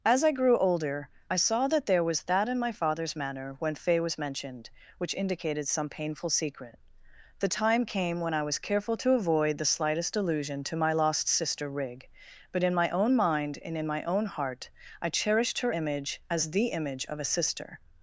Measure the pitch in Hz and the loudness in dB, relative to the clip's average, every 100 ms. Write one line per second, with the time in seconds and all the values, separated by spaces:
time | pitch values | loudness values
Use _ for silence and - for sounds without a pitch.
0 | 220 262 311 262 254 240 190 170 151 143 | 4 4 4 4 4 6 4 2 0 -4
1 | 156 - - 185 - 226 269 302 269 180 | -6 -18 -4 0 2 2 2 2 4 4
2 | 165 160 - 185 220 254 240 214 160 156 | 4 0 0 0 2 0 -2 0 -2 0
3 | 160 156 139 135 135 135 156 151 - 170 | -4 -4 -4 -4 -8 -4 -4 -2 2 2
4 | 165 160 147 139 135 127 117 - - - | 2 -4 -6 -6 -8 -12 -16 -20 -20 -8
5 | 175 - 196 180 160 147 143 - 151 - | -6 -2 -2 -2 -2 -2 -2 -2 -4 -4
6 | 151 151 170 - 151 - 120 120 - - | -6 -4 -2 0 -2 -6 -16 -16 -20 -20
7 | - - - - 196 - 220 233 233 196 | -20 -20 -20 -4 -4 0 2 2 2 0
8 | 175 170 165 156 147 143 - 202 202 226 | 0 0 0 0 -2 -4 0 0 0 0
9 | 254 254 175 156 151 151 151 - 151 156 | 2 2 4 2 2 0 -2 0 0 0
10 | 170 214 185 151 143 139 139 165 160 160 | -2 -2 0 0 -2 -4 -4 0 2 4
11 | 156 156 - - 156 - 147 139 131 123 | 2 2 0 0 -2 -4 -4 -4 -4 -8
12 | - - - - - 180 180 175 170 185 | -18 -20 -20 -20 -6 0 2 2 2 2
13 | 220 262 180 151 147 143 - 160 156 151 | 4 4 4 2 -2 -6 -6 -4 -2 -2
14 | - 190 214 - 135 127 - - - - | 0 -2 -2 -2 -4 -4 -14 -18 -20 -6
15 | 170 - 208 214 240 - 247 170 156 143 | -4 -2 2 2 2 -2 -2 0 -2 -2
16 | 139 - - 165 156 180 247 165 151 135 | -6 -10 -4 -2 0 0 0 -2 -4 -6
17 | - 151 - - 165 - - - - - | -8 -6 -2 -2 -2 -4 -10 -16 -20 -20